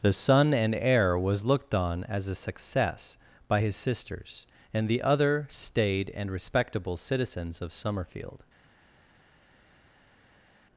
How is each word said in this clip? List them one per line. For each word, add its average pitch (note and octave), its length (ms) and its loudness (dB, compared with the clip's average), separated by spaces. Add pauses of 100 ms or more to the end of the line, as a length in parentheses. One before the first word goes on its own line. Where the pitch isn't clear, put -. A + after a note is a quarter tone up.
The G2+ 120 4
son C#3+ 400 6
and A2 200 2
heir G#2+ 440 4
was G2 280 0
looked C3+ 300 0
on F2+ 340 0
as G2 200 -4
a F#2 60 -2
success - 800 -4 (320)
by G#2 120 4
his G#2 180 0
sisters - 680 -6 (280)
and A2 140 0
the A#2 140 2
other D3 460 2
staid G2+ 640 0
and G2+ 160 -4
respectable F#2+ 680 -2
citizens F2 680 -4
of E2+ 100 -8
Summerfield. - 720 -8 (2250)